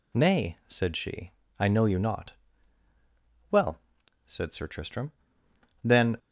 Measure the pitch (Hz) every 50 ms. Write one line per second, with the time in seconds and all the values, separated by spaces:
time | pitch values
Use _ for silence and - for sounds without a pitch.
0 | _ _ - 120 147 185 196 160 107 85 82 _ _ _ - - 95 90 82 -
1 | - - - - 90 - _ _ _ _ _ _ 101 101 101 110 113 107 95 92
2 | 104 110 101 - - - - _ _ _ _ _ _ _ _ _ _ _ _ _
3 | _ _ _ _ _ _ _ _ _ _ - 208 175 - 78 - _ _ _ _
4 | _ _ _ _ _ - - - 87 80 - - - 78 - - 76 - - 120
5 | 127 151 _ _ _ _ _ _ _ _ _ _ _ _ _ _ - 117 120 123
6 | 117 117 113 - _ _